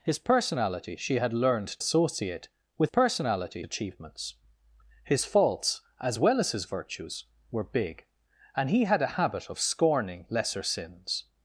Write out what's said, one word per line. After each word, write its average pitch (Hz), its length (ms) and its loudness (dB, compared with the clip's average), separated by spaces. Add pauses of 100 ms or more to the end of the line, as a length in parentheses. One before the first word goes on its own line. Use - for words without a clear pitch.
His 156 140 0
personality 110 760 0
she - 200 -2
had 117 180 2
learned 117 480 0
associate 131 720 0 (280)
with 156 140 2
personality 113 800 0
achievements. - 720 -8 (680)
His - 200 0
faults, - 580 2 (200)
as 123 160 -2
well 180 220 4
as - 120 0
his 95 140 -4
virtues, - 600 -8 (260)
were 110 120 -2
big, 92 420 -4 (500)
and 135 140 0
he 233 160 4
had 190 160 2
a 131 140 -2
habit 131 340 -2
of - 100 -10
scorning 110 720 0
lesser 110 340 -2
sins. - 600 -6 (200)